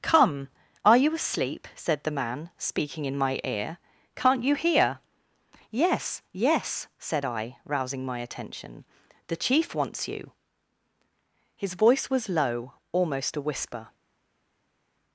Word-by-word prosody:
"Come! 140 - +5 0.3
are 220 +3 +10
you 295 +5 +4
asleep?" 325 - -2
said 155 -3 -1
the 155 - -1
man, 140 +3 -4
speaking 150 0 -3
in 135 0 -3
my 135 -1 0
ear. 105 +11 -3 0.4
"Can't 255 -1 +4
you 285 +3 +4
hear?" 335 +4 +3 0.7
"Yes, 310 +11 +1
yes," - - +1
said 150 -3 -2
I, 115 -1 -4
rousing 130 -2 -3
my 125 -1 -4
attention. 115 - -10 0.4
"The 165 - -2
chief 290 - +2
wants - - -2
you." - - -8 1.2
His 195 -3 -4
voice 230 +8 +5
was 260 -4 0
low, 125 -8 -1 0.2
almost 155 -7 0
a 145 - -2
whisper. 150 -1 -5
150 Hz, 125 wpm, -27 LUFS, -, 1.2 s, are